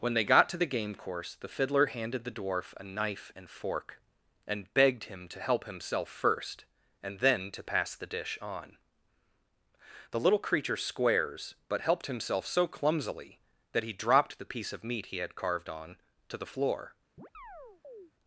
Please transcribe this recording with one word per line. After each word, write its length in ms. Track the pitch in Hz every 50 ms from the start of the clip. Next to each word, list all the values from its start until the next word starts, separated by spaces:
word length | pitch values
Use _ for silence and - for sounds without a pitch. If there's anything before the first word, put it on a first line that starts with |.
When 140 | - 120 117
they 80 | 113 107
got 260 | 98 127 151 175 -
to 80 | -
the 80 | 165 170
game 300 | 139 131 117 107 104 101
course 400 | - - 95 90 87 85 - -
the 120 | _ -
fiddler 380 | 95 - - 135 131 139 139 143
handed 380 | - - 120 113 117 123 120 113
the 140 | 120 113
dwarf 360 | 117 98 95 92 90 - - -
a 60 | - 98
knife 480 | 98 95 101 107 107 101 - - - -
and 120 | 95 95
fork, 540 | - - - - 98 87 76 - - - - _ _ _ _ _ _ _ _ _
and 260 | - 104 104 95 - _
begged 300 | 131 139 135 127 117 -
him 220 | - 101 92 90
to 120 | 87 - -
help 260 | - - 127 113 -
himself 440 | 110 95 90 - - - 98 87 -
first, 560 | - - - 120 95 - - - - - - _ _ _ _ _ _ _ -
and 160 | 98 101 95
then 320 | 120 135 127 98 92 101
to 100 | - -
pass 340 | 101 - - 92 87 - -
the 120 | - 98
dish 320 | 95 - 90 - - - -
on. 360 | 107 104 98 87 76 - - _ _ _ _ _ _ _ _ _ _ _ _ _ _ _ _ _ _ _ _ _ - - - - - _
The 80 | - 113
little 200 | 123 180 208 202
creature 380 | - - 175 151 131 - 113
squares, 760 | - - - - - 123 120 107 92 80 73 71 73 - - - _ _
but 140 | _ 101 -
helped 240 | - - 175 - -
himself 420 | - 127 117 - - 107 98 -
so 180 | - - 175 180
clumsily 760 | 165 - - - 147 165 156 120 104 80 80 73 - - _ _ _ _ _ _ _ -
that 100 | 120 113
he 80 | 113
dropped 480 | 104 95 110 113 127 139 143 - - -
the 120 | 101 _
piece 200 | - 120 101 -
of 140 | - 87 -
meat 220 | 117 123 113 -
he 100 | - -
had 180 | 90 90 85 -
carved 320 | - - 90 87 87 -
on 300 | - 80 80 80 82 90 _ _ _ _ _ _ _
to 80 | -
the 120 | 104 87 -
floor. 460 | - 135 139 135 76 - - - - _ _ _ _ - - - _ 1077 1077 906 762 640 554 466 392 339 _ 571 494 427 370 320 _ _ _